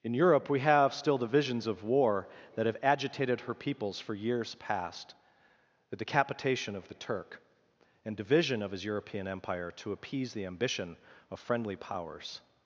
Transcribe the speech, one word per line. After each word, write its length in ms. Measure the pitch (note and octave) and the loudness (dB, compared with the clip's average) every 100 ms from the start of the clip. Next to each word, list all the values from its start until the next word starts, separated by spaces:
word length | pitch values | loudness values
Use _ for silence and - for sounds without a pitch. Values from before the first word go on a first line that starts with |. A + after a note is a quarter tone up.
In 120 | A2+ | -2
Europe 340 | B2 F3+ C#3+ C3+ | 4 6 6 4
we 120 | C#3 | 2
have 320 | D3 D3 C#3 | 6 6 6
still 240 | - D#3 C#3 | 4 2 2
the 100 | A#2 | 4
visions 400 | C#3 C3+ A#2+ A2 | 4 4 0 -2
of 160 | F#2+ | -2
war 440 | G#2 C3+ A#2+ G2+ - - - | 2 4 6 2 -2 -16 -10
that 100 | - | 0
have 120 | A2+ G#2+ | 0 2
agitated 600 | C3+ C#3+ C#3 - B2+ B2 | 2 2 0 -2 0 0
her 120 | - | -2
peoples 460 | A#2 C#3+ C#3+ G#2 F#2 | -6 -6 -4 -4 -6
for 160 | - | -8
years 400 | G#2 A2 A#2+ A2+ | -4 0 -2 -2
past; 580 | - - G2+ F2 - - - _ _ _ _ _ _ _ | -8 -4 -2 -2 -10 -18 -20 _ _ _ _ _ _ _
the 40 | |
decapitation 800 | G#2 A2 D3+ C3+ - C#3 B2+ - | -8 0 0 0 -2 -2 -2 -4
of 120 | G2+ - | -8 -10
the 80 | |
Turk, 480 | - - G#2 - - _ _ _ _ _ _ | -14 -6 -6 -6 -18 _ _ _ _ _ _
and 140 | A2 G#2+ | -10 -8
division 460 | G2+ D3+ C#3+ A#2 | 4 4 4 -2
of 80 | G2+ | -4
his 120 | F#2+ | -6
European 440 | G#2 G#2 - G#2 F#2+ | -4 -6 -6 -8 -6
empire 420 | F#2+ - F2+ F2 | -6 -4 -4 -6
to 220 | - G#2+ | -8 -8
appease 420 | F#2+ - C#3 B2+ | -8 -6 -6 -6
the 120 | G#2+ | -6
ambition 520 | F#2+ F2 B2 - F2 D#2+ - - _ | -8 -2 -2 -2 -6 -10 -20 -20 _
of 100 | F#2+ | -14
"friendly 360 | - A#2+ A2 | -2 -2 -2
powers." 680 | F#2 - G2 E2 D2+ - - _ _ | -8 -8 -8 -8 -12 -14 -16 _ _